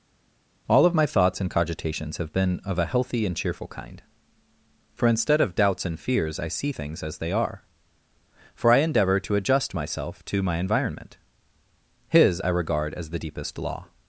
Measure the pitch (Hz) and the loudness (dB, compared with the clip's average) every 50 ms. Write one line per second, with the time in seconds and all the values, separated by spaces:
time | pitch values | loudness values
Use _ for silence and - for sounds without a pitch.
0 | _ _ _ _ _ _ _ _ _ _ _ _ _ - 110 127 156 175 170 160 | _ _ _ _ _ _ _ _ _ _ _ _ _ 2 4 6 6 6 4 2
1 | 151 - - 101 90 92 - - 98 90 - 92 85 82 82 - - 80 78 - | 0 2 4 4 4 4 2 0 -4 0 2 0 0 0 -2 -2 -2 -4 -4 -4
2 | 76 78 82 - 85 78 - 92 95 92 90 - - - 90 85 82 78 - 123 | -6 -8 -6 -6 -6 -2 0 2 2 2 0 -2 -4 -4 -2 -2 -2 0 0 -2
3 | 127 - - 117 110 95 87 - - 90 - - - - - - - 58 95 98 | 0 0 -2 -2 -2 -2 -2 -2 -2 -4 -4 -4 -8 -10 -10 -12 -12 -12 -16 -18
4 | _ _ _ _ _ _ _ _ _ _ _ _ _ _ _ _ _ _ _ - | _ _ _ _ _ _ _ _ _ _ _ _ _ _ _ _ _ _ _ 0
5 | 123 117 117 110 - - 147 156 147 98 85 - 104 101 95 - - 92 82 80 | 2 2 2 2 2 0 2 2 2 0 2 2 2 2 2 0 -4 -4 -6 -4
6 | - - 131 107 82 80 80 - 78 82 - - - 143 135 - 73 73 80 - | -2 0 0 0 0 0 -2 -4 -6 -6 -6 -4 -6 -6 -4 -6 -8 -8 -6 -6
7 | 78 78 76 - - 82 92 110 113 - - 95 _ _ _ _ _ _ _ _ | -8 -8 -6 -6 -4 -2 -2 -2 -2 -2 -6 -12 _ _ _ _ _ _ _ _
8 | _ _ _ _ _ _ _ _ - - _ - - 117 117 135 156 165 139 117 | _ _ _ _ _ _ _ _ -20 -20 _ 0 4 4 4 4 4 2 2 2
9 | 98 92 95 98 - - 104 104 92 - 131 139 - - - 85 73 - - 76 | 4 4 2 0 2 0 -2 0 2 2 0 0 0 -2 -4 -6 -6 -4 -6 -6
10 | 71 80 90 - _ - - 98 95 92 82 85 90 92 107 127 143 101 76 - | -6 -8 -8 -12 _ -4 -2 -2 0 0 0 0 0 0 0 -2 -2 -4 -6 -8
11 | - - - _ _ _ _ _ _ _ _ _ _ _ _ _ _ _ _ _ | -12 -18 -20 _ _ _ _ _ _ _ _ _ _ _ _ _ _ _ _ _
12 | _ _ - 165 143 101 87 85 - 90 90 87 85 80 80 76 76 76 - - | _ _ 6 6 6 6 4 0 -2 0 0 0 0 0 -2 -2 -2 -2 -4 -6
13 | 85 76 80 82 80 76 - 76 73 - - - 78 73 76 80 82 - _ _ | -8 -6 -6 -6 -6 -6 -8 -8 -10 -8 -8 -6 -6 -6 -6 -8 -12 -16 _ _
14 | _ | _